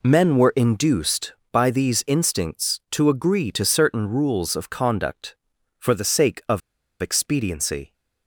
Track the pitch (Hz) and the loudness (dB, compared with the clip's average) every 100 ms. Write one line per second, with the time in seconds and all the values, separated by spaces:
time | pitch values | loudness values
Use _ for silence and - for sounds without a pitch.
0 | 123 156 180 135 123 - 120 107 156 104 | 4 4 4 4 4 4 2 2 2 0
1 | 76 - - _ _ 117 123 120 135 113 | -2 -6 -8 _ _ 0 2 0 0 -2
2 | - 143 165 - 82 - - - _ - | 0 0 0 -2 -6 -4 -6 -6 _ 0
3 | 147 135 170 202 120 - 98 - 156 117 | 2 2 0 0 -2 -2 0 2 2 0
4 | 104 123 147 104 82 80 - - 127 104 | -2 -2 0 -2 -2 -6 -8 -2 0 0
5 | 71 - - _ _ _ _ _ - 101 | -4 -8 -20 _ _ _ _ _ -2 -2
6 | 101 - 139 - - 104 _ _ _ _ | 0 2 2 0 -4 -4 _ _ _ _
7 | 90 - - 147 104 78 - 71 67 _ | -4 -4 -2 -2 -2 -4 -6 -6 -10 _
8 | _ _ | _ _